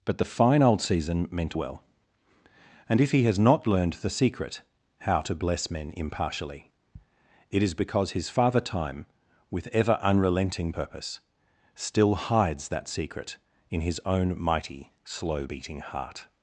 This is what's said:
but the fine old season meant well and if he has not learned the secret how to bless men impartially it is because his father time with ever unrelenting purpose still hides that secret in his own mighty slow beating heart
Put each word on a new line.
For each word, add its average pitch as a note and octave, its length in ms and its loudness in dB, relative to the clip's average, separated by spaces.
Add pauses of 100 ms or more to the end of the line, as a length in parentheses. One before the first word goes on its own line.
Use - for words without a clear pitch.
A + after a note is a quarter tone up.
but G#2 140 -2
the - 80 2
fine C3+ 380 4
old A2+ 180 6
season E2+ 480 0
meant E2+ 280 -4
well C2+ 280 -6 (1040)
and A2+ 120 4
if C#3 100 4
he C3 140 4
has G2+ 140 4
not A2 280 6
learned F2+ 280 2
the - 160 -4
secret A#2 500 -2 (380)
how F2 240 0
to F2+ 120 -4
bless F2 360 -2
men D2+ 260 -8
impartially D2+ 760 -8 (800)
it G2 120 2
is F2+ 120 0
because G2 380 0
his F2+ 160 -4
father B2 320 2
time D2+ 460 -6 (440)
with F2+ 180 -6
ever A2 320 2
unrelenting F#2 680 2
purpose - 520 -10 (540)
still G#2 400 2
hides F2+ 540 0
that - 200 -6
secret - 500 -8 (320)
in F2 100 -2
his E2 240 -4
own F#2 340 0
mighty D#2 540 -4 (120)
slow D2+ 420 -6
beating C#2+ 360 -10
heart - 460 -12 (160)